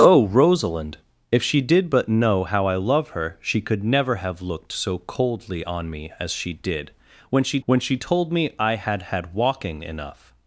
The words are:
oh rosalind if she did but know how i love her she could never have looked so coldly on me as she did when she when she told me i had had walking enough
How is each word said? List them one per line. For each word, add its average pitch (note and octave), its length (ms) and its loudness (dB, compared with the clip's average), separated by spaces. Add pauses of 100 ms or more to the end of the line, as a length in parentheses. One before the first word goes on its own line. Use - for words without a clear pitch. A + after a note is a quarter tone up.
oh E3 220 8
rosalind F#2+ 720 2 (340)
if B2 120 4
she - 180 2
did E3 260 2
but C3+ 220 0
know A2 340 4
how G2 220 0
i F#2+ 100 2
love B2 340 0
her E2 300 -6
she - 220 -2
could G#2 220 -2
never B2+ 320 0
have F2+ 260 -6
looked F2+ 300 -6
so - 260 -4
coldly G#2+ 680 -4
on E2+ 260 -6
me D#2 280 -10
as F2 120 -6
she - 220 -6
did D#2+ 360 -6 (400)
when C3+ 140 2
she C#3 220 -2
when B2+ 140 4
she C3+ 160 -2
told F3 360 -2
me E3 280 -2
i A2 160 0
had G#2 260 -4
had F2 320 -6
walking G2+ 480 -2
enough D#2 500 -12 (140)